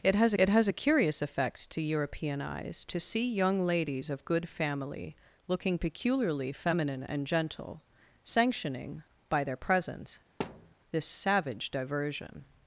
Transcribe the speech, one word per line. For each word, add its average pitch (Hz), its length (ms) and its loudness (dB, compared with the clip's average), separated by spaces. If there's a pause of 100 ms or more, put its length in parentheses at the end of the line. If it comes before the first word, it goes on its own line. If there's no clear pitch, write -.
It 190 120 4
has 220 220 6
it 190 120 6
has 214 180 6
a 196 60 2
curious 277 480 2
effect - 500 -2
to 160 100 -4
European 151 600 -2
eyes, - 480 -6
to 175 100 -2
see 226 260 2
young 196 360 2
ladies 151 480 0
of 139 160 -6
good 170 240 0
family, 147 680 -4 (320)
looking 180 320 0
peculiarly 170 720 0
feminine 147 540 0
and 143 200 -4
gentle, 160 580 -2 (420)
sanctioning, 156 760 0 (260)
by 143 160 2
their 131 120 -4
presence, - 600 -2 (720)
this 156 160 0
savage 151 640 0
diversion. 143 760 -4 (220)